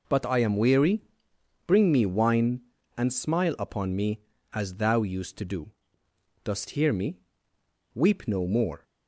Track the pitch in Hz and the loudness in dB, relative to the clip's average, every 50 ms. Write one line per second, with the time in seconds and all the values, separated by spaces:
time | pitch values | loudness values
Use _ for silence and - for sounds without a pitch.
0 | _ _ 143 135 - - 127 127 117 107 101 101 113 123 131 135 143 175 208 214 | _ _ -2 -2 0 0 0 2 2 2 2 2 4 4 4 4 4 2 0 -2
1 | _ _ _ _ _ _ _ _ _ _ _ _ _ - 180 214 214 180 151 127 | _ _ _ _ _ _ _ _ _ _ _ _ _ 2 4 4 6 4 4 4
2 | 110 95 90 104 113 117 117 117 117 120 123 120 _ _ _ _ _ _ _ - | 2 2 2 2 2 2 4 2 2 0 -2 -4 _ _ _ _ _ _ _ -2
3 | 123 127 - - - 151 160 175 185 175 - - 101 - - 107 98 95 92 98 | -2 -2 -2 -4 -4 -2 -2 0 0 -2 -2 -4 -8 -6 -4 -4 -2 -2 -2 -2
4 | 104 107 107 - _ _ _ _ _ _ - 107 104 95 92 98 107 110 113 117 | -2 -2 -4 -6 _ _ _ _ _ _ -8 -6 -6 -6 -4 -2 0 0 2 0
5 | 110 95 92 92 92 - - - 104 90 101 85 73 - _ _ _ _ _ _ | 0 -2 -4 -6 -8 -8 -8 -10 -8 -6 -6 -8 -8 -10 _ _ _ _ _ _
6 | _ _ _ _ _ _ _ _ _ 110 98 - - - - 143 156 151 117 90 | _ _ _ _ _ _ _ _ _ -8 -8 -6 -8 -10 -4 -2 0 0 0 -2
7 | 98 139 185 _ _ _ _ _ _ _ _ _ _ _ _ _ _ _ _ 110 | -4 -6 -6 _ _ _ _ _ _ _ _ _ _ _ _ _ _ _ _ 0
8 | 147 208 196 - - - 101 92 90 90 101 117 113 85 76 - _ _ _ _ | 2 2 2 0 -2 -4 -2 -2 -2 0 0 0 0 -2 -4 -10 _ _ _ _
9 | _ | _